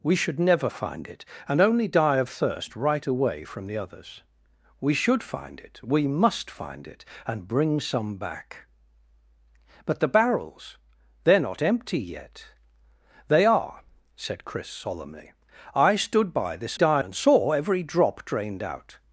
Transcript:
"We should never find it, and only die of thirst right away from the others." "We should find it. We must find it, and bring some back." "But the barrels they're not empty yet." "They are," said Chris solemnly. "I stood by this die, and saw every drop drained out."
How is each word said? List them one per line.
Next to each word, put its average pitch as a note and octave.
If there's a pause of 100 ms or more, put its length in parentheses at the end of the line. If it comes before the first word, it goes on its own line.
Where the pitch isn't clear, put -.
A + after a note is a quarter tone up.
"We E3
should D3+
never E3+
find D#2+
it, - (220)
and C#3+
only A3+
die D#3
of C3
thirst -
right D3
away B2+
from G2
the G#2+
others." - (560)
"We C#3+
should A#3+
find C#2
it. -
We C#3+
must E3
find C#2+
it, - (220)
and G#2
bring D3+
some G#2+
back." - (1200)
"But D#3+
the D#3+
barrels F#3+ (460)
they're E3
not F#2
empty F#3+
yet." E2 (800)
"They D#3+
are," F#3 (320)
said -
Chris -
solemnly. D#2 (420)
"I D#3+
stood G#3
by F2+
this A2
die, D3+
and G2
saw E3
every F3
drop D3+
drained G#2
out." D2+ (160)